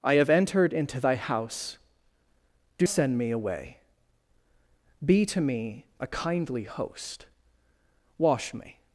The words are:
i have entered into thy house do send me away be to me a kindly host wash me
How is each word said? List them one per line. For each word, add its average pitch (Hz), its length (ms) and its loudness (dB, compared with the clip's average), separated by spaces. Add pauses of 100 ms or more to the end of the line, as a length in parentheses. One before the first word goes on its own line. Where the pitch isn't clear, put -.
i 139 120 4
have 147 140 6
entered 180 440 4
into 151 260 -2
thy 127 160 2
house 113 640 -6 (1000)
do 180 100 4
send 135 300 0
me 117 140 -2
away 92 460 -4 (1300)
be 196 240 4
to 180 140 -2
me 117 440 -4 (140)
a 131 80 -6
kindly 160 560 -4
host - 640 -10 (920)
wash 151 360 2
me - 240 -14 (160)